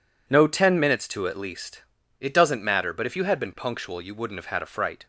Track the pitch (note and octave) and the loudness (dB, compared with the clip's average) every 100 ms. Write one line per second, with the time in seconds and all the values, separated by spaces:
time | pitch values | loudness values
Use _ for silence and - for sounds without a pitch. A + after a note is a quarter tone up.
0 | _ _ _ C#3 D#3 - F#3+ F3+ D3 B2 | _ _ _ 6 6 6 4 6 2 2
1 | - A2 F2+ F#2+ G2 E2+ - - _ _ | -2 -4 -4 -4 -8 -10 -14 -18 _ _
2 | _ _ C3+ E3+ D#3+ B2+ G#2 G2 F2+ E2 | _ _ 0 2 2 2 -2 -2 -2 -6
3 | A#2+ F3+ F#3+ E3 A2 - B2 A#2 - F2 | -6 -4 -2 -2 -4 -6 -8 -8 -8 -10
4 | F2+ G#2 A2+ F#2+ - F#2 D#2+ - F#2 - | -10 -8 -8 -8 -8 -8 -8 -6 -6 -6